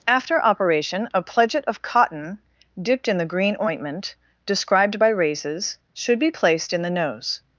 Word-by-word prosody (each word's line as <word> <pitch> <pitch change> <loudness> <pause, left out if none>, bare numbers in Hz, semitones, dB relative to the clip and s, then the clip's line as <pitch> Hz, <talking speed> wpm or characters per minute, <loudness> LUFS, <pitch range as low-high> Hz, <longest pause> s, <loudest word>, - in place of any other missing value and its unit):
After 255 +7 +3
operation 190 -1 +1
a 190 - +2
pledget 235 - +1
of 230 - -4
cotton 175 -4 0 0.4
dipped 255 +6 -1
in 210 -4 +1
the 170 - -1
green 190 +5 0
ointment 185 -4 -5 0.3
described 200 +1 +2
by 220 +1 +5
Rhazes 155 -2 -2
should 240 -1 0
be 315 +5 +2
placed 165 - +1
in 175 -1 -1
the 175 - -3
nose. 155 -10 -3
195 Hz, 160 wpm, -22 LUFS, 165-225 Hz, 0.4 s, by